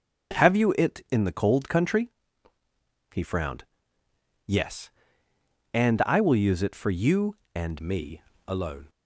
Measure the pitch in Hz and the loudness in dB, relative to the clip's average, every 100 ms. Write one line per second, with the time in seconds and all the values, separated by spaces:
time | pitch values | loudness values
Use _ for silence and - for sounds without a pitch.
0 | _ _ _ - 165 196 220 - 160 - | _ _ _ 2 4 6 2 2 0 -2
1 | _ 117 95 - 104 135 135 165 175 214 | _ 0 0 0 2 2 2 0 2 0
2 | 240 _ _ _ _ _ _ _ _ _ | -2 _ _ _ _ _ _ _ _ _
3 | _ - 85 87 73 62 - _ _ _ | _ -8 -4 -4 -4 -8 -18 _ _ _
4 | _ _ _ _ - 98 - - - _ | _ _ _ _ -4 -2 -2 -10 -18 _
5 | _ _ _ _ _ _ _ 117 120 110 | _ _ _ _ _ _ _ 0 2 2
6 | - 170 202 113 101 87 98 - 104 90 | 0 2 2 2 2 0 -2 -4 -4 0
7 | 117 190 208 202 _ 85 85 78 82 95 | 0 0 -2 -8 _ -8 -6 -6 -6 -6
8 | 73 - _ _ - 95 85 69 76 _ | -8 -16 _ _ -8 -6 -6 -10 -18 _